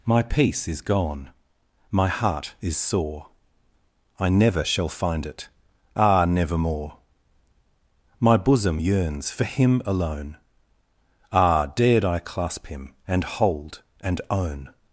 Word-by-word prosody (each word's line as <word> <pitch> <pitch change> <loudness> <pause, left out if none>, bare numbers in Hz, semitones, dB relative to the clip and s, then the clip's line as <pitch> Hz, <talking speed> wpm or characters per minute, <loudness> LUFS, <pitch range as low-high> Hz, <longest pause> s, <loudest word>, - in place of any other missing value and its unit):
My 115 0 +4
peace 135 +2 +1
is 80 -1 -5
gone, 75 -10 -2 0.6
My 95 -1 +3
heart 90 - -2
is 85 - -4
sore: 75 -3 -2 0.9
I 95 - +1
never 95 -4 +4
shall - - 0
find 80 -3 -3
it, 75 - -13 0.5
Ah, 100 -4 +5
nevermore! 80 -3 -1 1.2
My 115 0 +6
bosom 105 - +2
yearns 80 -5 -1
For - - -2
him 125 -1 +2
alone; 75 -6 -4 1.0
Ah, 80 -6 +4
dared 120 -3 +4
I 85 -2 0
clasp - - -6
him, 70 -1 -13
And 90 -1 0
hold, 80 -9 -2 0.2
and 90 -2 -3
own! 75 -9 -4
90 Hz, 120 wpm, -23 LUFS, 75-100 Hz, 1.2 s, My